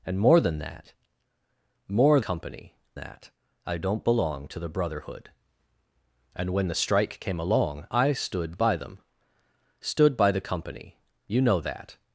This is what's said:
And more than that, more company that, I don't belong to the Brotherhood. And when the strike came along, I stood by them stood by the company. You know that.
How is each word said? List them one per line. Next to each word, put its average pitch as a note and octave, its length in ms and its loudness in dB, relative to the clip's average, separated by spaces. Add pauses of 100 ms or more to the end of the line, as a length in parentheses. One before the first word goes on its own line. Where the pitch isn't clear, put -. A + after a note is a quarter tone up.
And F#2 140 -4
more C3+ 200 6
than F2 200 0
that, D2+ 340 -12 (920)
more C3+ 320 4
company E2+ 560 -6 (200)
that, - 340 -16 (360)
I F2 120 -4
don't F#2+ 260 -2
belong D#2+ 440 0
to - 120 -10
the E2 100 -6
Brotherhood. D#2 600 -6 (1040)
And F#2 160 -4
when F#2+ 180 0
the E2+ 60 -2
strike - 460 0
came F2+ 180 -4
along, E2+ 520 0
I C3 220 2
stood F2 460 -4
by A2+ 180 2
them - 240 -12 (840)
stood D3 340 4
by G2+ 160 6
the F#2+ 100 0
company. - 560 -6 (300)
You A#2 140 2
know G#2+ 180 4
that. - 360 -8 (180)